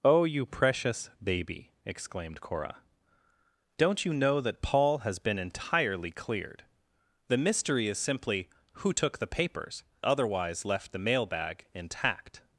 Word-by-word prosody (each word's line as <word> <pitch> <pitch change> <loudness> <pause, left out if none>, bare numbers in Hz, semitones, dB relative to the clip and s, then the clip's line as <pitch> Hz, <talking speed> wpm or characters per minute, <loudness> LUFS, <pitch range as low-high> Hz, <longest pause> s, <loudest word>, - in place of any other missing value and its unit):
"Oh, 170 +2 +9
you 145 -6 0
precious 130 -2 +1
baby!" 90 -3 -3
exclaimed 80 -4 -8
Cora. - - -6 1.0
"Don't 185 +6 +4
you 175 - 0
know 140 0 +4
that 125 - -3
Paul 145 +2 +4
has 100 -7 -4
been 105 +1 0
entirely 90 -1 0
cleared? 80 - -6 0.6
The 125 - +3
mystery 145 - +3
is 105 - -1
simply 100 - -1 0.3
who - - 0
took - - +1
the - - -2
papers - - -3 0.2
otherwise 90 -1 +1
left 100 -1 -2
the - - -6
mailbag 115 +1 0
intact?" 85 -2 -3
115 Hz, 135 wpm, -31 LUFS, 95-140 Hz, 1.0 s, Oh